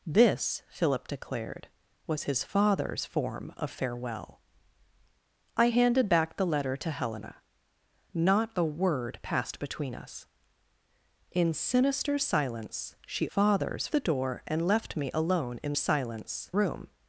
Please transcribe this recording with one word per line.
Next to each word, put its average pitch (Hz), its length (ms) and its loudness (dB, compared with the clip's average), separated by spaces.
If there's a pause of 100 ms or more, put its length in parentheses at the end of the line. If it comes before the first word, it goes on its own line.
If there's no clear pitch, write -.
This, - 640 4
Philip 139 380 0
declared, - 600 -6 (400)
was 151 160 -2
his 139 200 -2
father's 202 600 0
form 123 520 -4
of - 140 -4
farewell. 120 720 -6 (1120)
I 240 140 4
handed 240 420 4
back 165 280 2
the 196 80 0
letter 143 320 0
to 160 140 -4
Helena. 120 440 -4 (800)
Not 196 420 2
a 175 80 2
word 151 580 0
passed - 380 -4
between 139 340 -4
us. - 320 -12 (1040)
In 170 220 2
sinister 269 640 2
silence 127 760 -2 (100)
she - 240 -2
father's - 640 2
the 294 120 0
door 131 480 0
and 165 200 0
left 214 280 0
me 143 180 -2
alone 160 500 0
in 147 100 -2
silence 131 800 -2
room. 185 360 0 (200)